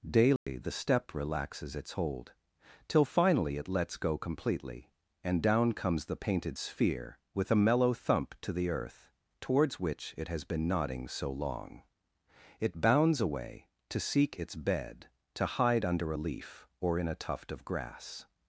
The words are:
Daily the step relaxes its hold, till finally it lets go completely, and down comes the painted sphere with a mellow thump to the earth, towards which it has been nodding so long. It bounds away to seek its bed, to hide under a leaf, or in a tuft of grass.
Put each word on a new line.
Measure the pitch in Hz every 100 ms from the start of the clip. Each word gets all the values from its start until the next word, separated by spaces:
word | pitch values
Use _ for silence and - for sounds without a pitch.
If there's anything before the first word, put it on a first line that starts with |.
| 80
Daily | 110 123 135 - 64
the | -
step | - - 127 -
relaxes | 76 73 76 69 - 76
its | 73 -
hold, | - 80 65 - _ _ _ - - -
till | 156
finally | 143 - 185 143 73 71
it | 82
lets | 92 85 -
go | 85 78
completely, | 87 80 123 85 65 60 - _ _ _
and | 90 90
down | 107 110 120
comes | 110 98 80
the | -
painted | - - 92 80
sphere | 69 - - 107 64 58 - _
with | 98 95
a |
mellow | 110 104 123 123
thump | 120 - 104 69 -
to | -
the | 87 87
earth, | 73 60 - _ _ _ _
towards | - 131 151 -
which | 87 73 -
it | - 80
has | 82
been | - 80 82
nodding | 92 71 64 64
so | - 71
long. | 67 73 58 50 - _ _ _ _ _ - - _
It | 87 82
bounds | 110 139 160 139
away | 92 69 57 55 _ _ _
to | -
seek | - 139 143 -
its | 82
bed, | 80 73 87 58 57 - _ _
to | - 92
hide | - 123 120
under | 92 87 82
a | 73
leaf, | 80 58 - - - _
or | 90 85
in | 85
a |
tuft | 80 - 71 -
of | 78
grass. | - 85 60 - - - - _